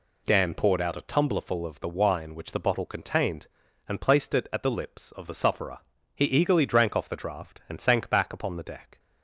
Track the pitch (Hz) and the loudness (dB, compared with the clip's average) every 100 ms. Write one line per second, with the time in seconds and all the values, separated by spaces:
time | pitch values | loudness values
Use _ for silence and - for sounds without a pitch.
0 | _ _ - 101 90 90 104 90 87 78 | _ _ 0 2 2 2 2 2 0 -4
1 | - - 147 98 - 90 82 76 87 87 | -2 0 2 -2 -2 -4 -4 -6 -6 2
2 | 104 87 80 80 - 101 98 95 90 85 | 2 2 -4 -10 -6 -2 -2 -2 -6 -8
3 | - 165 120 78 - _ _ _ - 101 | -2 0 0 -4 -12 _ _ _ -8 -2
4 | - 143 - 131 - - 135 101 73 - | 4 4 4 -2 -2 -4 -2 -2 -6 -10
5 | - - 85 82 117 - 73 64 _ _ | -14 -12 -10 0 0 0 -8 -10 _ _
6 | _ _ 139 131 175 175 135 117 113 95 | _ _ 2 2 4 2 4 4 4 0
7 | - 82 82 76 - - - 85 - 120 | -2 -8 -6 -8 -12 -18 -12 -4 2 2
8 | - 104 - 95 98 87 82 78 - - | 2 0 0 -4 -6 -6 -8 -12 -18 -20
9 | _ _ | _ _